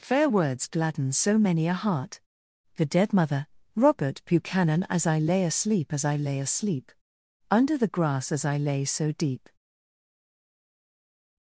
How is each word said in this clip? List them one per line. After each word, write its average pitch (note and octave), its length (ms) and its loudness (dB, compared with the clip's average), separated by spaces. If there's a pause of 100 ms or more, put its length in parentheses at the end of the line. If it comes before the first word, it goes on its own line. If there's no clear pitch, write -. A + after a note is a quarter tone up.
Fair C#4+ 260 2
words E3 400 0
gladden D3+ 460 -2
so G#3 260 2
many E3+ 300 2
a F3+ 60 0
heart. F#3 480 -4 (560)
THE D#3+ 80 0
DEAD F3+ 260 2
MOTHER: D3 360 0 (280)
Robert A3 480 2
buchanan E3+ 640 0
As F3 180 -2
I D#3+ 120 2
lay F3 260 0
asleep, F3+ 480 -2
as D3 140 -4
I D3 100 0
lay C#3+ 240 -4
asleep. C#3 500 -4 (600)
Under C4+ 260 2
the A#3+ 100 0
grass D3 460 -2
as D3+ 140 -2
I C#3+ 100 0
lay C#3+ 300 -2
so D3+ 260 -2
deep. C#3 380 -4 (2000)